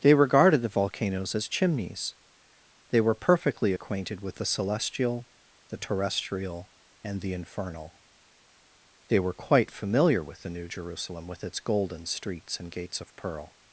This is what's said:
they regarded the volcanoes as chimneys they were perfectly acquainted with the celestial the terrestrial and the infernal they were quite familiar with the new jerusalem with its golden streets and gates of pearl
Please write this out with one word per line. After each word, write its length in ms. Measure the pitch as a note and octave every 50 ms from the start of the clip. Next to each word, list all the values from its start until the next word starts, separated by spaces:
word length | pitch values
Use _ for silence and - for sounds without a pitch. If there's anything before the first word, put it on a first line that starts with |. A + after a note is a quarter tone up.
they 140 | - C#3+ D3
regarded 480 | C#3+ C#3+ C3+ - C3+ D#3+ F#3 D#3+ B2 A#2
the 60 | G#2+
volcanoes 680 | - G#2 G2 G2 - - A2+ G2 F#2+ F#2+ F#2+ - -
as 120 | G#2+ -
chimneys 680 | - - - F#3 F3+ D#3+ B2+ F#2 - G2+ - - - - _ _ _ _ _ _ _ _ _ _ _ _ _ _ _
they 120 | - A#2
were 140 | A2 A2+ A2
perfectly 580 | - - - F3+ E3 - D3+ - - A#2+ G2+
acquainted 500 | F#2 - - - G#2 G2 F#2+ - G#2 F#2+
with 160 | G2 G2 -
the 80 | - G2+
celestial 840 | - - - G2 G2 G#2+ G#2+ - - - - B2+ A#2+ A#2+ A#2+ A#2+ _ _ _ _ _ _ _ _ _
the 60 | -
terrestrial 920 | - - - G#2+ F#2+ G2 G2 - - - - G2+ F#2+ F#2+ F#2 E2+ F2 F2+ _ _ _ _ _ _ _
and 180 | - G#2 G2+ F#2+
the 120 | F#2 F#2+
infernal 680 | F#2 F2 E2+ - - - F#2+ F#2 E2 E2 D#2 E2 _ _ _ _ _ _ _ _ _ _ _ _ _ _ _ _ _ _ _ _ _ _ _ _
they 100 | A#2 G2
were 140 | F2+ F#2
quite 380 | - - - - D3+ C3 A2 -
familiar 520 | - - - G2 G#2 C3 E3 F3 B2+ F#2
with 200 | D2+ C#2+ - -
the 80 | - F2+
new 180 | F2 F2 F2 F2
jerusalem 580 | - F#2+ E2+ F2 E2+ - - - F2 E2+ E2+
with 160 | F2 F2 -
its 180 | - F2+ - -
golden 460 | _ - G#2+ G#2 G2 F2 E2+ D#2+ E2
streets 540 | - - - - G#2 F2+ E2 - - - -
and 100 | F2+ E2+
gates 300 | - F2+ F2+ F2 - -
of 140 | G#2 - _
pearl 420 | - - F#2+ E2 D2+ D2 - _ _ _ _